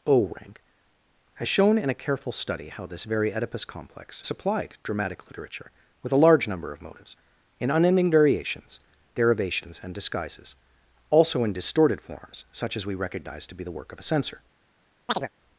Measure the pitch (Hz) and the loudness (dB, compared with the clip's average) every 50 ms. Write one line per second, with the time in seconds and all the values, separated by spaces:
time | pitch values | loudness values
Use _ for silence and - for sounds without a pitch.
0 | _ 151 139 123 104 85 - - - - 107 - _ _ _ _ _ _ _ _ | _ 4 4 4 4 0 -6 -12 -16 -20 -20 -20 _ _ _ _ _ _ _ _
1 | _ _ _ _ _ _ _ - 120 - - - 196 208 220 220 160 135 123 - | _ _ _ _ _ _ _ -8 -6 -2 2 4 4 4 4 4 2 -2 -4 -4
2 | - - 139 127 - 127 - - - - 92 - 76 80 - - 98 87 87 85 | -2 -4 -4 -2 -4 -8 -6 -6 -6 -6 -6 -6 -8 -12 -12 -12 -10 -10 -10 -10
3 | - 110 110 110 107 107 98 110 113 - - 110 - - - 85 - - - - | -6 -4 0 0 0 0 0 -2 -4 -4 -4 -8 -8 -8 -10 -14 -14 -14 -18 -18
4 | - - - - - - - - - 190 214 202 - - - _ _ - 104 104 | -18 -16 -14 -8 -6 -6 -6 -4 -4 -2 -2 -2 -6 -8 -12 _ _ -6 -4 -2
5 | 104 92 87 - - - - - 78 - - - - - _ _ _ _ _ _ | -4 -4 -6 -10 -16 -18 -16 -16 -14 -14 -14 -16 -16 -18 _ _ _ _ _ _
6 | - 123 139 139 156 165 165 147 - 110 95 87 76 73 73 - 87 80 - - | -4 0 4 6 8 8 8 6 4 -2 -4 -6 -6 -10 -10 -10 -14 -16 -16 -18
7 | - - - _ _ _ _ _ _ _ _ _ - 131 143 160 170 180 185 190 | -20 -20 -20 _ _ _ _ _ _ _ _ _ -2 0 2 4 4 6 4 4
8 | 180 180 160 156 151 147 117 85 - - - 87 _ _ - - _ _ _ _ | 4 6 6 8 8 6 4 2 -2 -6 -8 -10 _ _ -20 -20 _ _ _ _
9 | _ _ _ - 117 117 117 104 101 90 - - - 85 82 - - 92 87 98 | _ _ _ 2 4 4 4 2 0 -2 -2 -6 -6 -8 -14 -12 -10 -10 -8 -6
10 | - - - 95 82 76 - - - - - _ _ _ _ _ _ _ _ _ | -6 -4 -4 -4 -6 -6 -12 -14 -16 -20 -20 _ _ _ _ _ _ _ _ _
11 | _ _ 151 156 160 - - 135 117 107 92 90 - - - 156 160 139 104 - | _ _ 6 6 6 6 4 0 0 0 -2 -2 -4 0 4 4 4 4 4 -2
12 | _ - 73 73 - - - - - _ - - 117 113 - 110 92 101 98 90 | _ -14 -16 -16 -16 -18 -18 -20 -20 _ -10 -8 -6 -6 -4 -6 -4 -4 -4 -4
13 | 95 90 - 92 78 - 69 80 - - 87 87 87 87 82 73 64 - - - | -6 -6 -6 -10 -10 -10 -12 -12 -12 -12 -10 -10 -10 -10 -10 -12 -12 -14 -14 -8
14 | - - 160 147 127 - - - _ _ _ _ _ _ _ _ _ _ _ _ | -4 0 0 0 0 -2 -6 -10 _ _ _ _ _ _ _ _ _ _ _ _
15 | _ - 226 185 139 110 _ _ _ _ _ | _ -4 -4 -4 -4 -6 _ _ _ _ _